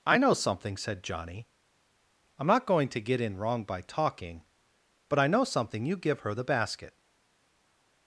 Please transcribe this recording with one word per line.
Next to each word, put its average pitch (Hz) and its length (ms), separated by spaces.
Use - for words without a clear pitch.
"I - 140
know 254 160
something," 101 440
said 98 260
Johnny. 87 440
"I'm 139 80
not 226 180
going 151 240
to 117 120
get 120 200
in 104 160
wrong 110 280
by 92 160
talking, 90 640
but 143 100
I 139 80
know 214 160
something. 117 420
You 175 100
give 147 260
her 104 120
the 123 100
basket." 117 540